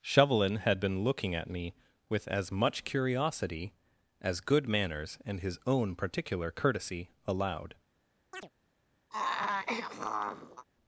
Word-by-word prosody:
Shovelin 110 Hz, -8 st, +6 dB
had 100 Hz, -3 st, +3 dB
been 95 Hz, 0 st, 0 dB
looking 110 Hz, -8 st, +1 dB
at 80 Hz, 0 st, -4 dB
me 90 Hz, 0 st, -6 dB, 0.3 s
with 105 Hz, -1 st, -1 dB
as 100 Hz, -1 st, -1 dB
much 100 Hz, +4 st, +2 dB
curiosity 130 Hz, -, 0 dB, 0.5 s
as 90 Hz, -2 st, -1 dB
good 140 Hz, +5 st, +4 dB
manners 90 Hz, -8 st, 0 dB
and 100 Hz, -3 st, -5 dB
his 95 Hz, -3 st, -4 dB
own 120 Hz, -9 st, +3 dB
particular 95 Hz, -, -3 dB
courtesy 85 Hz, +1 st, 0 dB, 0.2 s
allowed. 95 Hz, -4 st, -2 dB
100 Hz, 105 wpm, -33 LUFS, 90-115 Hz, 0.5 s, Shovelin